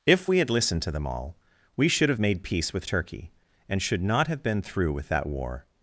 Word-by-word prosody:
"If 185 +4 +6
we 185 -1 +4
had 160 -9 +3
listened 115 -8 +2
to - - -2
them 75 -2 -5
all 65 +6 -8 0.4
we 145 - +6
should 160 -2 +4
have 130 -7 +1
made 100 -4 +1
peace - - -2
with - - -5
Turkey - - -4 0.4
and 95 -1 -1
should 100 -1 0
not 115 +11 +2
have 160 -4 -4
been 110 -3 -1
through 90 -4 -2
with 70 0 -7
that 75 - 0
war. 65 -4 -7
100 Hz, 235 wpm, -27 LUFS, -, 0.4 s, If